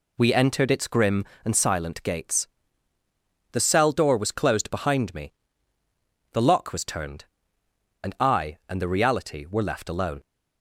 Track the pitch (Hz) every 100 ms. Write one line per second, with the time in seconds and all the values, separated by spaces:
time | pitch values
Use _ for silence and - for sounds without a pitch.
0 | _ - 120 113 131 - 135 135 - 117
1 | 101 98 - - 113 110 120 92 85 82
2 | - 85 - - - _ _ _ _ _
3 | _ _ _ _ _ 120 - 165 156 151
4 | 147 117 104 - 143 107 - - 143 139
5 | 104 85 73 _ _ _ _ _ _ _
6 | _ _ _ 117 123 180 - 85 - -
7 | 71 71 - _ _ _ _ _ _ _
8 | 101 - 135 107 78 78 - 92 90 95
9 | 120 110 - 76 76 104 95 69 - 87
10 | 90 71 _ _ _ _